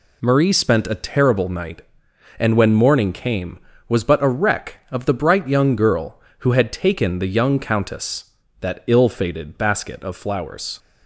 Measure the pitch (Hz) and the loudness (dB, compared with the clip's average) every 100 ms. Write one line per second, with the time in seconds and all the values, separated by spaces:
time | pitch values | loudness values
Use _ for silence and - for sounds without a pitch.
0 | _ _ 117 131 180 196 - 113 - 101 | _ _ 0 2 2 0 2 0 0 -6
1 | - 143 139 98 90 87 85 82 - _ | -4 2 2 2 -2 -4 -8 -14 -20 _
2 | _ _ _ - 113 110 113 110 123 147 | _ _ _ -2 2 4 6 6 4 4
3 | 101 - 123 107 87 - - - _ 117 | 0 -4 -4 -4 -6 -14 -20 -20 _ -2
4 | 110 143 139 127 202 - - - _ 127 | 2 2 2 0 -2 -2 -8 -20 _ -4
5 | 127 123 151 196 135 139 139 110 110 85 | -2 0 2 0 0 0 2 2 2 0
6 | 78 - _ _ 127 127 117 - 190 196 | -4 -16 _ _ 0 2 0 0 -2 0
7 | 101 90 95 104 131 139 - 110 98 - | -2 -2 -2 0 0 -2 -2 -4 -4 -8
8 | - - _ _ _ _ 92 - - 120 | -10 -12 _ _ _ _ -8 -6 2 4
9 | 123 - 90 82 78 - 107 101 - 67 | 4 0 -6 -6 -12 -4 -2 -2 -8 -12
10 | 95 90 104 98 78 - - - _ _ | -12 -10 -8 -6 -8 -12 -14 -16 _ _